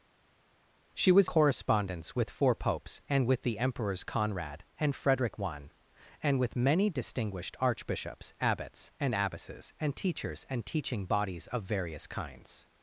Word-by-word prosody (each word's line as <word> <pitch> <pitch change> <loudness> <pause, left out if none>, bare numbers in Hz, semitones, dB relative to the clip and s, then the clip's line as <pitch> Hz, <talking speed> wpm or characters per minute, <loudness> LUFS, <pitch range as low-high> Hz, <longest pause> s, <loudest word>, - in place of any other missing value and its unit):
She 185 - +6
was 190 +1 +8
correspondence 110 - +2
with - - 0
four - - +3
Popes, - - -2
and 140 -3 +3
with 130 0 +2
the 115 -4 0
Emperors 115 -6 -1
Conrad 90 -8 -3 0.2
and 150 -2 +1
Frederick 130 -5 +1
I, 75 -7 -5 0.5
and 140 -3 +2
with 125 -1 0
many 150 +12 +4
distinguished 110 - -2
archbishops, - - -2
abbots, - - -1
and 135 -4 0
abbesses, 100 -1 -2
and 145 -2 -1
teachers 185 -3 -2
and 125 -3 -3
teaching 125 - -2
bodies 95 -3 -1
of 125 -2 -3
various 90 -6 -2
kinds. - - -8
120 Hz, 140 wpm, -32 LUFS, 95-140 Hz, 0.5 s, was